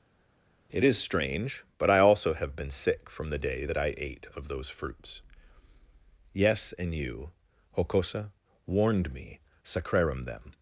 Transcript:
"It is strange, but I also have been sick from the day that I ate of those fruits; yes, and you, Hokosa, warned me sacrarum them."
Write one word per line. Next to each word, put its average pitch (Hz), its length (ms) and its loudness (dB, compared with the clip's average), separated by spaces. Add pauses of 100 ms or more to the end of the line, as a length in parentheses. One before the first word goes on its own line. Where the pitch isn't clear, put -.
(720)
"It 98 140 0
is 131 140 6
strange, 82 640 -2 (140)
but 87 120 4
I 98 80 8
also 101 340 6
have 71 240 -6
been 71 140 -6
sick - 400 0
from 78 180 -8
the 73 100 -2
day 67 260 -4
that 73 140 -4
I 73 200 -2
ate 69 380 -10
of 69 120 -12
those 67 220 -8
fruits; - 520 -12 (1080)
yes, 104 420 2
and 87 200 -4
you, 67 380 -6 (440)
Hokosa, 101 560 0 (360)
warned 95 440 2
me - 280 -14 (240)
sacrarum 73 600 0
them." 57 380 -12